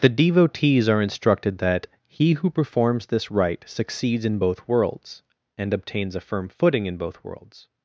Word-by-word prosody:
The 130 - +8
devotees 150 -4 +4
are 105 -1 +4
instructed 100 -2 0
that 90 -1 0 0.2
"he 160 +2 +2
who 175 +5 0
performs 120 - 0
this 115 -1 -3
rite 95 -5 0
succeeds 120 -2 -3
in 105 -2 -1
both 90 +1 -2
worlds, 120 0 -2 0.3
and 100 +1 -3
obtains 100 -1 -4
a 95 - -5
firm 95 +1 -7
footing 135 - +2
in 90 -2 -6
both 85 - -9
worlds." - - -16
110 Hz, 170 wpm, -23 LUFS, 95-130 Hz, 0.3 s, The